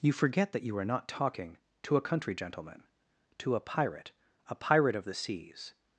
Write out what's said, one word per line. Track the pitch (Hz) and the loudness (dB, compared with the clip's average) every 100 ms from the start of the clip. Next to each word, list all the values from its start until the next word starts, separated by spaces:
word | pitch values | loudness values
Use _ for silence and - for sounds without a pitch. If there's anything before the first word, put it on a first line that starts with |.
You | 147 | 2
forget | 139 143 151 196 | 4 2 2 0
that | - | -2
you | 123 101 | -4 -2
are | |
not | 98 123 - | 0 -2 -4
talking | - 135 - 85 85 _ _ | -2 -2 -2 -12 -14 _ _
to | - | 2
a | 139 | 2
country | - 165 - | 2 -2 -2
gentleman, | 92 90 90 80 80 _ _ _ _ _ - | -6 -6 -10 -14 -16 _ _ _ _ _ -8
to | 135 | -2
a | 113 | -2
pirate, | - - 135 76 - _ _ _ - | 0 0 0 -2 -16 _ _ _ -12
a | |
pirate | - - 156 139 | -8 4 6 6
of | 104 | 2
the | 98 | -4
seas!" | 92 - 92 69 - - _ _ | -8 -6 -6 -8 -16 -16 _ _